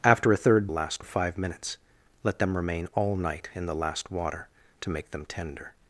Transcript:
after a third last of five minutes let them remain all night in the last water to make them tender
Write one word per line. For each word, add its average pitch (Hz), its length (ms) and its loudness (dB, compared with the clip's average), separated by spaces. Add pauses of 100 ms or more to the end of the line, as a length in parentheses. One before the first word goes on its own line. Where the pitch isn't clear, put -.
after 117 280 8
a 104 60 6
third 107 320 6
last 78 360 -4
of - 80 -14
five 90 320 -2
minutes - 380 -6 (460)
let 104 140 0
them 95 180 0
remain 87 380 -2
all 101 220 0
night 82 400 -4
in 90 100 -4
the 82 100 -4
last 80 360 -4
water 85 360 -6 (340)
to - 80 -4
make 76 220 -6
them 76 120 -10
tender 78 480 -10 (180)